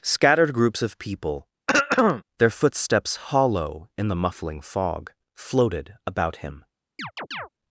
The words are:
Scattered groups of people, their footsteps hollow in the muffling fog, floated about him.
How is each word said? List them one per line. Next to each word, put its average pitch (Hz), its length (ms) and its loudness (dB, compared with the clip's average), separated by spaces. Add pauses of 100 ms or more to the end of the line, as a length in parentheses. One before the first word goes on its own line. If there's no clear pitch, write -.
Scattered 151 480 4
groups 117 300 2
of 110 160 -4
people, 80 480 -6 (920)
their 117 100 6
footsteps - 680 0 (120)
hollow 87 720 0
in 107 100 -2
the 95 80 0
muffling 85 460 -4
fog, 85 500 -4 (220)
floated 110 640 -2 (100)
about 87 300 -2
him. 71 280 -14 (1080)